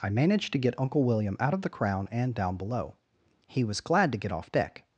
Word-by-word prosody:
I 95 Hz, -, -1 dB
managed 165 Hz, -, +3 dB
to 140 Hz, -, +2 dB
get 125 Hz, -1 st, +1 dB
Uncle 135 Hz, +2 st, +2 dB
William 105 Hz, -5 st, +1 dB
out 130 Hz, +9 st, +2 dB
of 190 Hz, -, 0 dB
the 175 Hz, -, -3 dB
crown 95 Hz, -, -2 dB
and 120 Hz, +2 st, -1 dB
down 95 Hz, -4 st, -2 dB
below. 105 Hz, +6 st, -5 dB, 0.5 s
He 130 Hz, -, -1 dB
was 105 Hz, -3 st, -2 dB
glad 175 Hz, -1 st, +4 dB
to 110 Hz, -, -2 dB
get 100 Hz, -, -5 dB
off -, -, -7 dB
deck. -, -, -1 dB
120 Hz, 240 wpm, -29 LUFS, 100-140 Hz, 0.5 s, glad